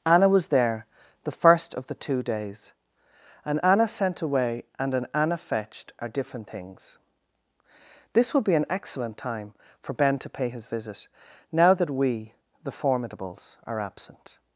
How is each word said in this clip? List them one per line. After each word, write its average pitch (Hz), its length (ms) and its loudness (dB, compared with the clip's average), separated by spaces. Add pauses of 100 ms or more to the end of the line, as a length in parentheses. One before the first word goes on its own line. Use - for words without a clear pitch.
Anna 175 240 6
was 190 180 4
there 117 400 2 (380)
the - 60 -2
first - 440 4
of 131 100 -8
the - 80 -8
two 127 300 -2
days. 107 500 -6 (720)
An 151 160 -2
Anna 202 240 4
sent 185 360 -4
away 127 420 -2 (140)
and 135 160 -2
an 123 200 -2
Anna 156 220 0
fetched - 640 -6
are 120 80 -6
different 120 420 -6
things. 95 520 -14 (1120)
This 240 200 4
will 269 100 2
be 196 100 2
an 151 160 2
excellent 127 480 -4
time 110 360 -6 (260)
for - 140 -8
Ben 139 260 2
to 135 100 -8
pay 127 200 -4
his 120 180 -10
visit, 113 400 -8 (440)
now 170 220 6
that 175 160 2
we, 127 440 -2 (300)
the 139 80 -6
formidables, 110 920 -4
are 110 140 -6
absent. - 600 -12 (160)